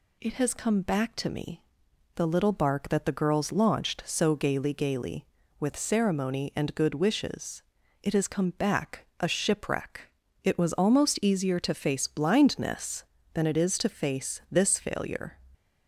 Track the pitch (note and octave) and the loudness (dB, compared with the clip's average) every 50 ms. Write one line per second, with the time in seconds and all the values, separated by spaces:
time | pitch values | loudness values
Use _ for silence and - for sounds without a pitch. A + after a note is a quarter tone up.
0 | _ _ _ _ - A3+ - - B3+ A#3+ - - - A#3 G#3 G3 F#3 - F#3+ G3+ | _ _ _ _ -8 -6 0 0 0 0 0 -2 0 0 0 2 0 0 0 0
1 | A3+ - _ - - - - - - - E3 - _ _ _ _ _ _ _ _ | 0 -2 _ -6 -6 -6 -6 -6 -8 -10 -12 -14 _ _ _ _ _ _ _ _
2 | _ _ _ - E3+ D#3+ E3 F3 G3 G#3 G3 - D#3 C#3 C#3 C#3+ - - D#3+ D#3 | _ _ _ -2 0 2 2 2 2 2 2 2 0 0 0 -2 -2 -2 -2 0
3 | - - C#3 - D#3 D3+ D3+ D3+ D3 - - F3+ A3+ G#3+ C#3+ - C#3 - - - | 0 -2 -2 0 0 2 2 2 0 -2 0 2 2 2 2 0 -2 -6 -8 -8
4 | - - - - F3 D#3 D3+ C#3 - C#3+ C3+ C#3 C3 D3 D3 - D3 C#3 C3+ B2 | -10 -8 -2 2 2 2 2 2 0 0 0 0 -2 -2 -2 -2 -2 -2 -2 -4
5 | - E2 - - - _ _ _ _ _ _ _ D3+ D3 - - - - G#3 A3+ | -4 -6 -8 -10 -12 _ _ _ _ _ _ _ -6 -6 -4 -6 -4 0 0 2
6 | A#3 G#3+ E3 C#3+ C3+ C3 C3 C3+ C#3 C#3+ _ - D3 C3+ - - D#3 D3+ C#3+ C#3 | 2 2 0 0 -2 -2 -2 -4 -4 -4 _ -2 -2 -2 0 0 0 0 2 2
7 | F3 G#3+ G#3+ - - - - - - - - - _ _ _ _ _ _ _ _ | 0 0 0 -2 -6 -8 -8 -10 -12 -14 -14 -16 _ _ _ _ _ _ _ _
8 | - G3+ - G3+ F#3+ - - - F#3+ F3 - _ - G#3 F3+ - - _ - - | -4 2 2 2 0 0 -2 -2 -2 -2 -2 _ 0 0 0 0 -2 _ -16 -20
9 | - _ _ _ - E3+ - - - - G#3 G3+ - - - - - - _ - | -20 _ _ _ -2 -2 -2 -2 0 0 0 0 -2 -4 -4 -4 -4 -10 _ -20
10 | - _ _ _ _ _ _ _ _ F#3+ - - F3 D#3+ - - F3+ G#3 B3 C#4 | -20 _ _ _ _ _ _ _ _ 0 2 2 0 0 2 2 4 6 6 6
11 | D4 C#4+ - - - G3+ G3 F#3 F#3+ F#3+ F3+ F3 - - D#3 - - D#3 C#3 C#3 | 6 4 0 0 2 2 2 2 0 0 -2 0 -2 -4 -4 -2 -2 -2 -2 -2
12 | - - _ D3+ D3+ D#3+ G#3 C#4+ D4 B3 - - - - A1 - - - - - | -4 -6 _ -2 2 4 6 6 6 6 6 2 -4 -4 -4 -6 -8 -10 -10 -12
13 | - _ _ _ _ _ _ E3 D#3 D#3+ C#3+ D#3 E3+ F#3 - - - G#3+ - - | -12 _ _ _ _ _ _ 0 0 2 2 2 2 2 0 0 -2 -2 -2 -2
14 | - C#3+ C3+ C3+ - - - - - _ - E3+ G3 - - - - - - - | -4 -2 -2 -4 -6 -8 -10 -10 -12 _ 2 2 4 4 0 -2 -4 -6 -6 -6
15 | - - - - - - - - - - - _ _ _ _ _ _ | -6 -6 -6 -8 -8 -10 -14 -18 -20 -20 -20 _ _ _ _ _ _